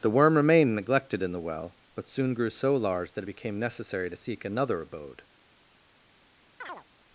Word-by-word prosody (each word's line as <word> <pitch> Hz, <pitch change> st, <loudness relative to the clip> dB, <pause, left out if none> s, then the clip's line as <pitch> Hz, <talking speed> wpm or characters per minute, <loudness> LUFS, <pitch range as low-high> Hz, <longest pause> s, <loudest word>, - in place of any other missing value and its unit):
The -, -, +3 dB
worm 150 Hz, +7 st, +7 dB
remained 150 Hz, -5 st, +6 dB
neglected 125 Hz, +1 st, 0 dB
in 95 Hz, -1 st, -2 dB
the 90 Hz, -, -6 dB
well, 80 Hz, -2 st, -8 dB, 0.2 s
but -, -, -11 dB
soon 130 Hz, -1 st, -1 dB
grew 120 Hz, -2 st, -1 dB
so 135 Hz, +5 st, +1 dB
large 90 Hz, -7 st, -2 dB
that 105 Hz, -, -7 dB
it 100 Hz, 0 st, -10 dB
became 105 Hz, -1 st, -8 dB
necessary 115 Hz, -6 st, -4 dB
to 90 Hz, -, -11 dB
seek -, -, -9 dB
another -, -, -2 dB
abode. -, -, -15 dB
115 Hz, 170 wpm, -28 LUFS, 95-135 Hz, 0.2 s, worm